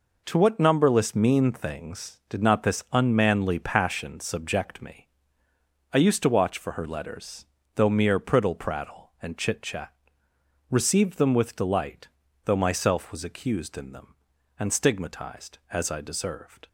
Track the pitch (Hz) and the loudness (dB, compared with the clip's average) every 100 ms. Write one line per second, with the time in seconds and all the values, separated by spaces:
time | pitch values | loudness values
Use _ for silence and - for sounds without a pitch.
0 | _ _ - 165 214 220 160 156 143 117 | _ _ -2 2 2 4 2 4 4 4
1 | 104 107 113 135 131 - 78 73 85 90 | 2 2 4 4 2 0 -8 -8 -12 -14
2 | - _ _ 101 107 107 104 - - 127 | -16 _ _ 0 2 4 2 -2 -2 0
3 | 127 110 107 104 95 87 - 107 90 - | 2 4 4 4 0 -2 0 0 0 -4
4 | 69 71 - 85 82 98 - - - - | -10 -12 -10 -8 -4 -4 -4 -12 -18 -18
5 | _ _ _ _ _ _ _ _ _ 135 | _ _ _ _ _ _ _ _ _ 4
6 | 196 - 139 113 90 - - - 80 78 | 4 4 2 4 2 -2 -10 -8 -8 -8
7 | - - - - _ _ _ - 107 104 | -10 -14 -16 -20 _ _ _ 0 2 4
8 | 107 95 - 131 104 80 - 76 71 - | 2 2 2 2 2 -4 -6 -6 -10 -16
9 | - _ 85 82 - 87 - 80 - _ | -20 _ -12 -6 -6 -6 -8 -10 -12 _
10 | _ _ _ _ _ _ _ 127 - 190 | _ _ _ _ _ _ _ 0 2 2
11 | 202 - 139 120 117 - 95 95 71 - | 0 2 2 2 0 -2 -2 0 -2 -12
12 | - _ _ _ - 98 92 92 104 87 | -20 _ _ _ -2 2 2 2 0 0
13 | - 80 85 - 131 101 78 - 67 67 | -4 -12 -12 -8 -4 -4 -6 -12 -14 -18
14 | - _ _ _ _ _ 104 - 143 98 | -20 _ _ _ _ _ -4 0 0 0
15 | 82 - - - - - _ 87 82 76 | -10 -10 -14 -14 -20 -20 _ -6 -4 -6
16 | 73 - 92 76 - _ - | -8 -8 -8 -10 -16 _ -20